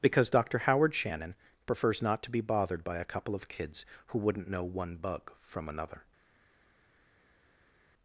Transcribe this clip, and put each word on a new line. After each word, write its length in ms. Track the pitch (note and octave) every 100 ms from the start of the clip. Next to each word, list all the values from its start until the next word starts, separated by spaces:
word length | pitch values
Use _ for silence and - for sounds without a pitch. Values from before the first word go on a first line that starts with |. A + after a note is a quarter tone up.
Because 300 | C#3 - A#2+
Doctor 260 | B2 - A#2+
Howard 380 | C3+ C3+ D#3
Shannon 400 | - G2+ D#2 D#2+ F#2+ _ _ -
prefers 340 | A#2+ A#2+ G#2
not 220 | A2 A2
to 80 | -
be 100 | A#2
bothered 420 | A2 G#2+ F#2+ F2
by 140 | E2 E2+
a 80 |
couple 300 | F2 - -
of 160 | G2+ -
kids 340 | - D#2+ D#2+ - - -
who 100 | A#2+
wouldn't 300 | G#2 G2+ F2+
know 160 | F#2
one 320 | F2+ F#2 F2 E2+
bug 340 | F#2+ E2+ - -
from 260 | - F2+ D#2
another." 380 | D2+ D#2+ - _ _ _ _ _ _ _ _ _ _ _ _ _ _ _ _ _ _ _ _